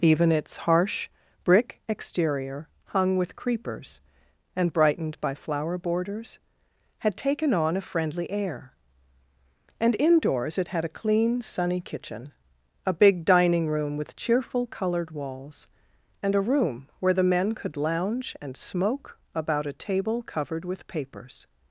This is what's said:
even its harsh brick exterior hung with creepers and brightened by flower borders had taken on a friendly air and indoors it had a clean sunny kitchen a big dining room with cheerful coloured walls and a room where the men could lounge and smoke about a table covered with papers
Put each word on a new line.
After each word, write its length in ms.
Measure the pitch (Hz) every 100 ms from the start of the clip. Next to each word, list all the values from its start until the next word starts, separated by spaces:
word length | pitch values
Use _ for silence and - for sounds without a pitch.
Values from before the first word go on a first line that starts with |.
even 300 | 165 156 170
its 260 | 160 - -
harsh 520 | - 165 202 - - _ _ _
brick 360 | - 185 240 - -
exterior 800 | 214 - - 160 139 135 139 156 _
hung 320 | _ 190 185 185
with 180 | 180
creepers 640 | - 247 233 127 113 131 - _ _ _ _ _
and 180 | - 170
brightened 480 | 165 156 151 156 156
by 140 | 147
flower 420 | 139 - 147 156 180
borders 640 | 175 175 185 208 233 - _ _ _ _ _ _
had 160 | 214
taken 380 | - 277 285 311
on 240 | 185 156 185
a 40 |
friendly 480 | 185 170 160 170 175
air 420 | 208 196 123 127 _ _ _ _ _ _ _ _ _ _ _
and 160 | 233 -
indoors 580 | 311 339 202 127 131 180
it 120 | 180
had 140 | 175
a 60 | 160
clean 520 | - 214 214 226 247
sunny 400 | - - 175 180
kitchen 500 | - 143 - 110 143 _ _ _ _ _
a 100 | -
big 300 | 170 208 180
dining 440 | 160 180 180 170 160
room 280 | 151 147
with 200 | 147 151
cheerful 500 | - - 240 247 247
coloured 460 | 247 - 185 175 165
walls 560 | 156 139 131 139 - - _ _ _ _ _
and 100 | 202
a 80 | 202
room 480 | 196 285 175 120 135 _
where 140 | 185
the 100 | 180
men 300 | 185 180 196
could 240 | 220 180 143
lounge 580 | 156 165 190 240 - -
and 160 | 143 131
smoke 640 | - 180 196 277 - - _
about 320 | 165 156 147 147
a 60 |
table 500 | 135 - 190 196 233
covered 420 | 233 160 143 160
with 220 | 175 185 -
papers 580 | 170 135 101 123 - - _ _